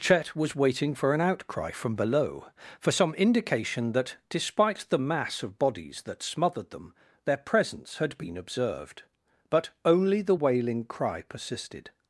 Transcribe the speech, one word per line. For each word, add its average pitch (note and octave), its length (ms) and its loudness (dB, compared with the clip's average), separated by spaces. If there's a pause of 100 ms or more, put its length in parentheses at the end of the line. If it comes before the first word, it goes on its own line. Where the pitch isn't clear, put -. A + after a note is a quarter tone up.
Chet E3+ 340 4
was D#3 220 -2
waiting C#3 400 2
for C#3 180 2
an D3+ 60 2
outcry E3 520 -2
from A2+ 260 -4
below, A2 540 0 (280)
for - 100 0
some D#3+ 260 2
indication C#3+ 760 2
that B2+ 240 0 (140)
despite G#3 580 0
the E3+ 100 2
mass C#3 460 -2
of G#2 160 -10
bodies F2+ 440 -2
that - 200 -10
smothered D3+ 460 -2
them, - 260 -16 (300)
their C#3+ 100 2
presence - 640 -2
had D#3 200 -4
been E2+ 200 -8
observed. F2+ 680 -4 (460)
But D#3+ 220 2 (120)
only F#3+ 380 4
the F#3+ 140 4
wailing B2 520 2
cry G#2 380 -4
persisted. - 720 -12 (180)